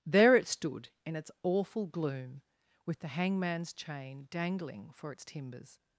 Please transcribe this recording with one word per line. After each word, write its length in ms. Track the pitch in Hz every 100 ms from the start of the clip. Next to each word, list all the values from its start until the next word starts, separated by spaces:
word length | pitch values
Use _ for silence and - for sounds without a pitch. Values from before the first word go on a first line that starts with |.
There 300 | - 190 233
it 120 | 254 -
stood, 420 | - 156 117 117 _
in 100 | -
its 160 | 160 156 -
awful 420 | 185 190 185 220 190
gloom, 540 | 170 151 135 127 139 _ _ _ _
with 140 | - 160
the 100 | 156
hangman's 640 | 139 185 196 175 170 170
chain 540 | - - 143 131 135 139
dangling 600 | 175 175 185 151 107 110
for 200 | - 151
its 160 | 131 -
timbers. 540 | 156 131 123 - - _